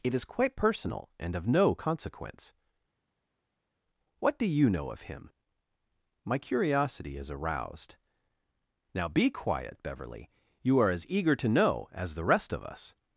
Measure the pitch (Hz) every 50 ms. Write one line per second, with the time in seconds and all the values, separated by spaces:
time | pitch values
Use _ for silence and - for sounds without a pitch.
0 | - 127 120 127 - - - - 254 262 _ - - 220 214 - - 87 - -
1 | - _ _ - - 87 85 87 82 110 131 170 202 143 90 - - 156 165 -
2 | - - - - - - - - - - _ _ _ _ _ _ _ _ _ _
3 | _ _ _ _ _ _ _ _ _ _ _ _ _ _ _ _ _ _ _ _
4 | _ _ _ _ - 294 294 _ 240 196 151 147 147 117 95 80 71 64 55 -
5 | - - 73 - - - _ _ _ _ _ _ _ _ _ _ _ _ _ _
6 | _ _ _ _ _ - 123 143 - - 359 240 208 151 139 139 143 139 - -
7 | - 73 69 69 69 71 73 69 76 80 78 67 53 50 50 - - - - _
8 | _ _ _ _ _ _ _ _ _ _ _ _ _ _ _ _ _ _ _ -
9 | 87 82 78 156 226 269 - - - - 80 67 62 - - _ - 76 67 64
10 | 64 58 58 55 - _ _ _ _ _ _ _ _ 127 135 131 113 95 90 87
11 | - - 175 202 185 160 143 - - 113 110 156 214 185 76 57 50 - - -
12 | 92 87 76 80 82 104 - 202 - - - 64 50 - - - - - _ _
13 | _ _ _